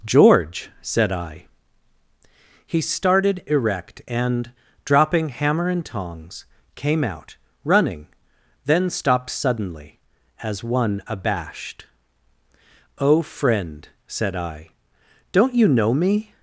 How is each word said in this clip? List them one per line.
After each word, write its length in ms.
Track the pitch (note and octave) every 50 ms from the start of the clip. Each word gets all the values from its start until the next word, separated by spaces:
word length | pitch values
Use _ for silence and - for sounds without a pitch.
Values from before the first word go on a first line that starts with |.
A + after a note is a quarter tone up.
| -
"George!" 640 | G#2+ A#2+ C3+ F#3 A3+ F#3 G2 D#2+ D#2+ F2 - - - _ -
said 300 | - - - A#2 A2 F#2
I. 360 | F#2 F2 E2+ E2 D2+ D#2 - _ _ _ _ _ _ _ _ _ _ _ _ _ _ _ _ _ _ _ _ _ _ _ _
He 160 | _ - E3
started 640 | D3 - - - - F#3 F#3 F#3+ F#3+ G3+ F#3+ F3+ -
erect, 560 | - D3+ C#3 A#2 G#2+ G2 F#2 - - - - -
and, 440 | - A#2+ A#2+ B2 B2 B2 A#2+ A#2+ A#2+ _ _ _ _ _ _ _
dropping 440 | - C#3+ C#3+ D3+ - - E3 D#3+ D3
hammer 400 | A#2+ - D3 D3 D3+ E3 F3 F3+
and 160 | F3+ F3 -
tongs, 600 | - - G#2+ F#2 E2+ E2 E2 D#2+ F2 - - - _ _ _ _ _ _
came 280 | - - C#3+ D#3 D#3+ C#3
out, 320 | G#2 E2+ D#2 - - - _ _ _ _ _ _
running, 440 | C#3+ F3+ G#3 F#3 A#2+ E2+ D2 D2+ _ _ _ _ _ _ _ _ _ _ _ _
then 240 | C#3 D#3 F3+ F#3 F3+
stopped 400 | - - - C#3+ B2+ B2+ C3 -
suddenly, 720 | - - - C3 B2 A2 G#2 F#2 E2 D2+ D2 D2+ _ _ _ _ _ _ _ _ _ _
as 220 | - A2 G#2 G2 -
one 400 | A#2 A#2+ B2+ A#2+ G#2+ G2+ G2 -
abashed. 800 | - A2+ F#2+ F2+ A2 G2+ F2 D#2 D2+ - - - - - - - _ _ _ _ _ _ _ _ _ _ _ _ _ _ _ _ _ _ _ _ _ _ -
"Oh, 240 | C#3 C#3+ D3+ E3
friend!" 680 | E3 - - - - B2+ A2+ G#2 F#2 E2 D2+ D2+ - - _ _ _
said 300 | _ - - A2+ G2 F2+
I, 320 | F2+ E2+ E2+ D#2 D#2 D#2 - _ _ _ _ _ _ _ _ _ _ _ _
"don't 220 | - F3+ A#3 C4+ B3
you 140 | A#3+ A3+ F3+
know 260 | C3+ A#2 G#2 A2 B2
me?" 400 | D3+ F3 F#3+ G#3 G#3+ G#3+ _ _ _